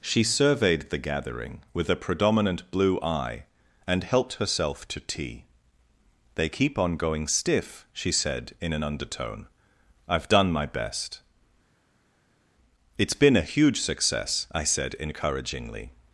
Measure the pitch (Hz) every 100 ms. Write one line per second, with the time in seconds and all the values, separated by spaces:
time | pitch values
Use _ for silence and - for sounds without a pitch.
0 | - 117 113 - 143 143 101 80 71 76
1 | 73 71 65 60 58 - _ 85 85 90
2 | - 85 104 110 101 90 - 95 98 92
3 | 82 78 62 57 - _ _ _ - 92
4 | 90 127 123 - 101 - 78 69 - -
5 | - - 65 58 - _ _ _ _ _
6 | _ _ _ - 80 - 139 123 90 80
7 | 82 78 76 - - 135 - - _ -
8 | 92 - 76 64 60 - 85 78 76 73
9 | - - 60 53 - _ _ _ _ _
10 | - 87 - 101 95 78 71 - 55 -
11 | - - _ _ _ _ _ _ _ _
12 | _ _ _ _ _ _ _ _ _ -
13 | 104 - 143 113 78 - 147 110 - 78
14 | - 58 - - - 82 76 - 65 -
15 | 76 71 76 67 64 67 58 55 52 _
16 | _